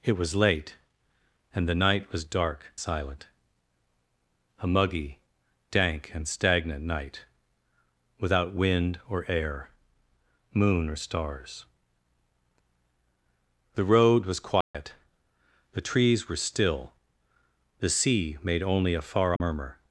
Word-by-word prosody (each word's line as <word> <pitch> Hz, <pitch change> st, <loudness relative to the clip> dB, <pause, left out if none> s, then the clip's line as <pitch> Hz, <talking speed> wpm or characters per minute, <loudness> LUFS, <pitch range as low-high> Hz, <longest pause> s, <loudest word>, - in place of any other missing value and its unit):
It 115 Hz, -5 st, +1 dB
was 85 Hz, -3 st, -2 dB
late, 100 Hz, -7 st, +2 dB, 0.8 s
and 90 Hz, -2 st, -1 dB
the 85 Hz, -, +1 dB
night 100 Hz, +2 st, +3 dB
was 80 Hz, -, -5 dB
dark 85 Hz, -1 st, -3 dB
silent 75 Hz, -4 st, -6 dB, 1.3 s
a -, -, -5 dB
muggy, 90 Hz, -6 st, 0 dB, 0.5 s
dank, 85 Hz, -5 st, +1 dB
and 80 Hz, -2 st, -7 dB
stagnant 80 Hz, -4 st, +1 dB
night, 75 Hz, -4 st, -6 dB, 1.0 s
without 90 Hz, -1 st, +1 dB
wind 90 Hz, -1 st, +1 dB
or 90 Hz, -3 st, -3 dB
air, 75 Hz, -6 st, -3 dB, 0.8 s
moon 95 Hz, -6 st, +3 dB
or 75 Hz, -, -6 dB
stars. 75 Hz, -5 st, -7 dB, 2.1 s
The -, -, 0 dB
road 115 Hz, +3 st, +7 dB
was 95 Hz, -1 st, -3 dB
quiet, -, -, -3 dB, 0.8 s
the -, -, -5 dB
trees 120 Hz, -3 st, +3 dB
were -, -, -5 dB
still, -, -, 0 dB, 0.9 s
the -, -, 0 dB
sea 90 Hz, -, +2 dB
made 85 Hz, +3 st, -1 dB
only 95 Hz, -2 st, +1 dB
a 80 Hz, -, -3 dB
far 90 Hz, +3 st, +1 dB
murmur. 80 Hz, -6 st, -4 dB
90 Hz, 110 wpm, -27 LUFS, 80-95 Hz, 2.1 s, road